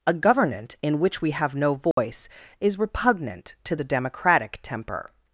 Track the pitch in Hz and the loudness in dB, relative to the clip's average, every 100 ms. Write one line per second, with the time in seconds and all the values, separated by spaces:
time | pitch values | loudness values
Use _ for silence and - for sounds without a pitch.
0 | - 170 202 247 180 101 113 - 151 151 | 0 2 4 4 2 -2 -8 -4 0 2
1 | 185 - 160 143 147 139 147 135 170 147 | 2 0 -2 0 -2 2 0 2 0 0
2 | 113 - - - - _ 202 196 214 - | -2 -4 -8 -12 -20 _ -2 0 -4 2
3 | 247 202 131 87 - - - 156 135 135 | 2 2 -4 -8 -14 -12 -6 -4 0 0
4 | 127 - 180 165 107 - - 117 107 92 | -2 0 4 4 2 -12 -8 -8 -6 -10
5 | - _ _ | -10 _ _